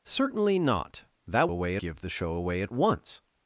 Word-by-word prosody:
'Certainly 210 -8 +2
not; 135 - -1 0.2
that - - +4
away 90 +2 -2
give 85 -5 -7
the 95 - -8
show 85 -3 -3
away 90 +2 -2
at 100 - -4
once. - - 0
90 Hz, 175 wpm, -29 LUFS, -, 0.2 s, that